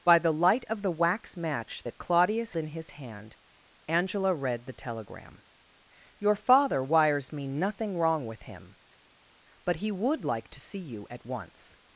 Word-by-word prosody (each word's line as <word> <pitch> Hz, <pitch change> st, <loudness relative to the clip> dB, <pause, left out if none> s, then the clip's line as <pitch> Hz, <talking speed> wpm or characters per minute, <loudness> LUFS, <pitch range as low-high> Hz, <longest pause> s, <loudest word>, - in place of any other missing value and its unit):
By 170 Hz, -1 st, +9 dB
the 165 Hz, -1 st, +2 dB
light 180 Hz, +10 st, +4 dB
of 220 Hz, -1 st, -4 dB
the 195 Hz, -2 st, 0 dB
wax 170 Hz, +5 st, +1 dB
match 150 Hz, -10 st, -4 dB
that 120 Hz, -, -8 dB
Claudius 210 Hz, +7 st, +2 dB
in 160 Hz, -1 st, -2 dB
his 160 Hz, +1 st, -6 dB
hand, 110 Hz, -7 st, -12 dB, 0.5 s
Angela 185 Hz, +3 st, +2 dB
read 125 Hz, -6 st, -3 dB
the 130 Hz, -, -8 dB
telegram." 115 Hz, -4 st, -9 dB, 0.7 s
Your 210 Hz, 0 st, +4 dB
father 255 Hz, -, +5 dB
wires 150 Hz, -1 st, +3 dB
me 145 Hz, -2 st, -6 dB
nothing 195 Hz, +8 st, -2 dB
wrong 160 Hz, -5 st, +2 dB
with 110 Hz, 0 st, -9 dB
him, -, -, -15 dB, 0.9 s
but 175 Hz, -2 st, +1 dB
he 215 Hz, +5 st, -2 dB
would 240 Hz, +11 st, -1 dB
like -, -, -2 dB
to -, -, -3 dB
see 200 Hz, -, -3 dB
you 115 Hz, -, -9 dB
at 120 Hz, -1 st, -12 dB
once. 120 Hz, -8 st, -5 dB
165 Hz, 165 wpm, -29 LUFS, 130-195 Hz, 0.9 s, By